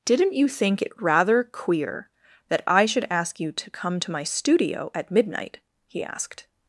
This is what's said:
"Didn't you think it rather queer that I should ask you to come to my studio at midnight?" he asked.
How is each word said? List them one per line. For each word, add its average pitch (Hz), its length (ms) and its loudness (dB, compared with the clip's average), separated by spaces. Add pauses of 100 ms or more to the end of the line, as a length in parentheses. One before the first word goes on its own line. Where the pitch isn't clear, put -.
"Didn't 294 280 4
you 269 140 2
think 196 340 0
it - 100 -4 (100)
rather 185 420 4
queer - 640 -4 (400)
that 165 180 0
I 190 180 6
should 220 240 -2
ask 170 300 -2
you 160 120 -4
to - 180 -10
come 180 320 -4
to 185 100 -6
my 151 120 -6
studio - 720 0
at - 180 -6
midnight?" - 480 0 (280)
he - 160 -8
asked. - 440 -12 (200)